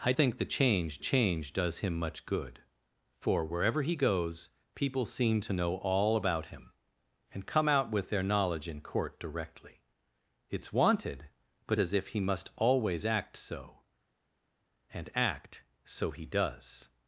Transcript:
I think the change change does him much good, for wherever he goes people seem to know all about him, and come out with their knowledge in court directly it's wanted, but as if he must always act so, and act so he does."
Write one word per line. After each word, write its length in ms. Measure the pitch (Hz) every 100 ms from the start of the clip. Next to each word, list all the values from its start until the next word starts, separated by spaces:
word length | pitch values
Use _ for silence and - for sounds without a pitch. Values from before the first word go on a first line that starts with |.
I 100 | 127
think 260 | 127 135 -
the 60 |
change 540 | 95 - 135 98 82 73
change 540 | - 135 107 85 78
does 280 | - 87 -
him 200 | 98 85
much 260 | 82 -
good, 360 | - 95 65 - _ _ _ _ _ _
for 260 | 120 92
wherever 380 | 80 87 101 139
he 160 | 139 151
goes 520 | 131 92 85 82 - _ _
people 300 | - 139 135
seem 360 | 113 - 117 110
to 140 | -
know 240 | 92 87 92
all 380 | 95 95 107 113
about 320 | 92 82 -
him, 240 | 80 - _ _ _ _ _ _
and 140 | 101 -
come 200 | 156 151
out 220 | 143 110
with 200 | 107 -
their 120 | 101
knowledge 480 | 95 104 95 80 80
in 120 | 76
court 380 | - 110 78 -
directly 580 | 80 80 80 - - - _ _ _ _ _ _ _
it's 220 | 95 -
wanted, 520 | 113 175 220 - 69 - _ _ _ -
but 120 | 110
as 160 | 87
if 140 | 98 -
he 120 | 110
must 300 | 95 95 - -
always 500 | 117 131 107 87 110
act 300 | 110 - -
so, 460 | - 69 69 - _ _ _ _ _ _ _ _ _ _ _
and 160 | 92 78
act 480 | 123 117 71 - - _ _
so 260 | - - 87
he 140 | 73
does." 640 | 76 98 87 62 - - - _